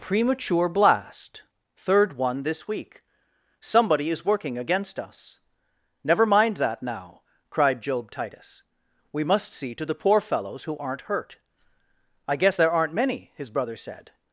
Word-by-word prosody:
"Premature 205 Hz, -4 st, +1 dB
blast. 200 Hz, +4 st, +2 dB, 0.3 s
Third 200 Hz, 0 st, +3 dB
one 130 Hz, 0 st, -2 dB
this 155 Hz, +2 st, -3 dB
week. 215 Hz, -, -8 dB, 0.6 s
Somebody 165 Hz, -10 st, +4 dB
is 165 Hz, -, -2 dB
working 180 Hz, -12 st, 0 dB
against 190 Hz, +10 st, -1 dB
us!" -, -, -7 dB, 0.6 s
"Never 225 Hz, -, +5 dB
mind 215 Hz, 0 st, +4 dB
that 115 Hz, -, -1 dB
now," 105 Hz, -9 st, -9 dB, 0.3 s
cried 135 Hz, -4 st, +2 dB
Job 120 Hz, -3 st, -4 dB
Titus. -, -, -9 dB, 0.5 s
"We 150 Hz, +1 st, -1 dB
must 195 Hz, +6 st, +2 dB
see 130 Hz, -5 st, -2 dB
to 155 Hz, -, -6 dB
the 155 Hz, 0 st, -3 dB
poor 210 Hz, +2 st, +4 dB
fellows -, -, -4 dB
who 155 Hz, -2 st, -5 dB
aren't 130 Hz, +1 st, -6 dB
hurt." -, -, -5 dB, 0.9 s
"I 140 Hz, -, +1 dB
guess 195 Hz, +5 st, +4 dB
there 165 Hz, -2 st, +4 dB
aren't 160 Hz, -1 st, +1 dB
many," 255 Hz, +3 st, -2 dB
his 140 Hz, -6 st, -9 dB
brother 120 Hz, -2 st, -3 dB
said. 105 Hz, -, -7 dB
160 Hz, 150 wpm, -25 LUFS, 135-200 Hz, 0.9 s, Never